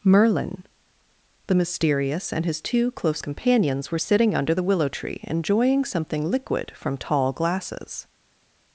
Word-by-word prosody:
Merlin 195 -2 +4 0.8
the 190 - +3
mysterious 160 -3 0
and 160 - -2
his 155 -2 -2
two 240 +4 +1
close 160 - -2
companions 145 - +1
were 165 - -1
sitting 205 +6 +3
under 160 +4 +1
the 185 - 0
willow 180 -6 +2
tree - - -7
enjoying 225 - +2
something 155 - -3
liquid 260 +6 -2
from 135 - -4
tall 135 -1 0
glasses. 170 +7 -4
170 Hz, 135 wpm, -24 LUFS, 150-205 Hz, 0.8 s, Merlin